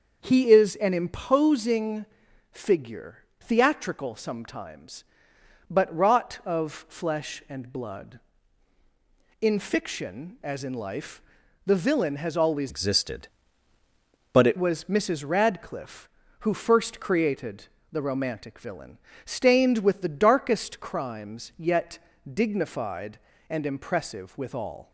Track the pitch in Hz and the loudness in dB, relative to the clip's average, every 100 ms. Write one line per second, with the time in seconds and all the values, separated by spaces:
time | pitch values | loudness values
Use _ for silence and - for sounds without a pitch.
0 | _ _ - 254 247 220 208 - 202 180 | _ _ 2 4 10 10 10 0 -2 0
1 | 175 - - 277 302 277 220 226 220 214 | -2 -6 2 4 6 2 2 -2 -2 -6
2 | 208 _ _ _ _ - - 175 117 101 | -10 _ _ _ _ -10 0 0 0 -14
3 | 69 - _ _ - 226 262 294 - - | -16 -20 _ _ 0 4 4 2 -8 -8
4 | 131 107 - 117 113 120 90 76 76 - | -8 -10 -10 -10 -10 -12 -14 -16 -18 -20
5 | _ _ _ _ _ _ _ 175 190 160 | _ _ _ _ _ _ _ 0 0 2
6 | 196 240 - - 196 165 156 - - - | 4 4 0 -12 -4 -4 -4 -8 -20 -6
7 | 170 151 135 - - 135 120 131 113 98 | -4 -4 -8 -14 -12 -12 -10 -8 -8 -10
8 | 113 117 _ _ _ _ _ _ _ _ | -14 -20 _ _ _ _ _ _ _ _
9 | _ _ _ _ 220 208 - 220 - - | _ _ _ _ 0 0 -2 -4 -4 -10
10 | 127 98 170 240 147 139 135 127 98 113 | -10 -10 -14 -10 -8 -8 -6 -6 -6 -8
11 | - - _ _ _ _ 185 196 185 302 | -10 -18 _ _ _ _ 0 0 2 0
12 | 160 139 165 156 160 147 135 - 101 98 | 0 -2 -4 0 0 0 -6 -4 -2 -2
13 | - 60 - _ _ _ _ _ _ _ | -2 -12 -14 _ _ _ _ _ _ _
14 | _ _ _ - 123 180 180 160 - 202 | _ _ _ 6 6 2 -2 -2 -2 -2
15 | - 156 143 180 220 180 - 104 - - | -2 -6 -2 2 2 0 -12 -14 -14 -18
16 | - _ _ _ - - - 226 - - | -20 _ _ _ -4 -2 4 4 4 -12
17 | - 175 160 135 120 101 - _ _ 156 | -2 0 2 -2 -8 -12 -20 _ _ -6
18 | 139 135 131 110 113 - 117 90 64 - | -4 -2 -4 -6 -14 -14 -14 -14 -16 -20
19 | _ - - - 254 254 262 226 196 185 | _ -20 -14 2 4 6 4 4 2 2
20 | 170 139 214 262 - 214 - - - 175 | -6 4 6 6 2 -2 -2 -14 -8 -6
21 | 131 110 104 113 - - 160 175 - - | -6 -8 -12 -12 -16 -6 0 0 -2 -18
22 | _ _ 143 131 226 202 165 - 107 87 | _ _ -10 -2 0 0 -4 -4 -6 -6
23 | 104 - _ _ _ 160 143 135 - 175 | -10 -14 _ _ _ -6 -4 -6 -4 -4
24 | - 104 92 - 127 127 98 76 - | -4 -12 -12 -10 -8 -6 -8 -10 -16